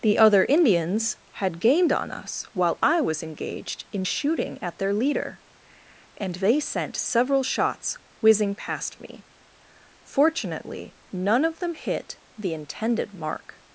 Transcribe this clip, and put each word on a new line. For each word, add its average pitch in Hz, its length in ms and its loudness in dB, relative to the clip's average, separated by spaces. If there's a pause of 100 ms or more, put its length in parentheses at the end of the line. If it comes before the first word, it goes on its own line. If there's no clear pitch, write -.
The 214 160 4
other 202 280 6
Indians 214 720 2 (160)
had 175 260 -4
gained 294 320 4
on 85 200 -2
us - 420 -10
while 175 280 0
I 311 200 2
was 160 200 -2
engaged - 680 -8
in 190 140 -2
shooting - 600 -2
at 175 140 -6
their 196 160 0
leader, 220 480 0 (760)
and 185 180 -4
they 196 240 4
sent 160 380 -4
several 262 460 0
shots - 560 -2 (220)
whizzing 208 360 4
past - 440 -8
me, - 260 -16 (800)
fortunately 180 920 -2 (160)
none 202 340 2
of 320 140 -2
them 339 140 -4
hit - 440 -6 (200)
the 185 160 -2
intended 202 600 -4
mark. - 480 -8 (120)